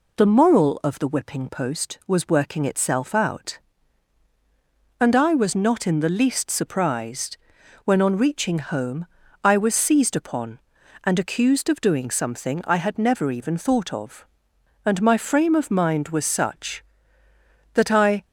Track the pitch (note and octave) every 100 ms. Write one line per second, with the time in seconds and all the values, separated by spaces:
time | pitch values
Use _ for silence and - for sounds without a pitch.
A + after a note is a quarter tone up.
0 | _ - G#3 A3 E4+ C4+ D3 - D3 -
1 | C3+ D3 - C3+ B2+ - B2+ D#3+ - -
2 | - F#3 - D#3 C#3 D#3+ C#3 - - C3
3 | B2+ G#3+ F3+ F#2+ - - _ _ _ _
4 | _ _ _ _ _ _ _ _ _ _
5 | A#3+ A#3+ D#4 D#4 G3 F#3+ G#3 A#3 - D#3
6 | D#3+ F#3+ C4 - - - E3 F#3+ F3 A#2
7 | A2+ B2+ - - _ _ - - - F#3+
8 | G3 G3 C#4 - - E3 C3+ D3 B2 C#3+
9 | E3+ _ _ _ G3 G3+ A3 - - D4+
10 | A#3+ D#3 - B2+ A2+ A2+ _ _ _ -
11 | G3 F#3 F#3+ - B3 C#4 - D4+ G#3 D3
12 | B2+ - B2+ A#2+ B2+ D3+ - F3 F#3+ G#3+
13 | A3+ B3 C#3+ B2 D3+ E3+ - B3+ - A2
14 | G#2+ - _ _ _ _ _ _ G#3+ F#3
15 | A3+ A3+ - C#4+ E4 D#4+ - F#3+ E3+ D#3
16 | D3 D#3+ D3 - B2 - - - _ _
17 | _ _ _ _ _ _ _ - G#3+ G#3+
18 | G#3 G3+ _